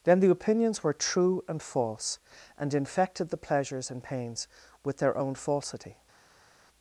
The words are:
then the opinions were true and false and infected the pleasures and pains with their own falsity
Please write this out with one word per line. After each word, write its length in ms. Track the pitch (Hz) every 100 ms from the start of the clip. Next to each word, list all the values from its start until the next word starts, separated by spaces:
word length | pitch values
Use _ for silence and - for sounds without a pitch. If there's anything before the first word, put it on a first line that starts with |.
then 160 | - 185
the 120 | 190
opinions 520 | 180 - 220 226 208
were 100 | 156
true 500 | 143 - 185 180 185 -
and 140 | 156
false 560 | - 139 117 107 - - _ - - -
and 160 | 143
infected 560 | 143 139 - 190 - 165
the 80 | 160
pleasures 540 | - 143 135 131 127
and 120 | 127
pains 440 | - 131 120 113 - - - _
with 140 | 135 131
their 200 | 139 -
own 180 | 135
falsity 680 | 131 - 143 - 120 90 - _ _ _ _ _ _ _ _